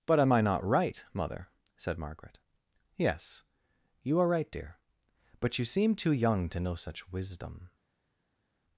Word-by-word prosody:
"But 160 Hz, -2 st, +5 dB
am 135 Hz, -2 st, +6 dB
I 120 Hz, -2 st, +7 dB
not 100 Hz, -3 st, +1 dB
right, -, -, +1 dB
mother?" -, -, -6 dB, 0.3 s
said 85 Hz, -, -4 dB
Margaret. 75 Hz, 0 st, -12 dB, 0.6 s
"Yes! -, -, -1 dB, 0.6 s
you 145 Hz, +6 st, +1 dB
are 180 Hz, -1 st, +5 dB
right, 170 Hz, -3 st, +1 dB
dear, -, -, -11 dB, 0.6 s
but 120 Hz, +1 st, -1 dB
you 125 Hz, -, 0 dB
seem 205 Hz, -, +4 dB
too 185 Hz, -6 st, +1 dB
young 115 Hz, -, +2 dB
to 85 Hz, -, -5 dB
know 90 Hz, 0 st, -2 dB
such 85 Hz, +2 st, -7 dB
wisdom." 95 Hz, 0 st, -8 dB
115 Hz, 150 wpm, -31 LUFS, -, 0.6 s, I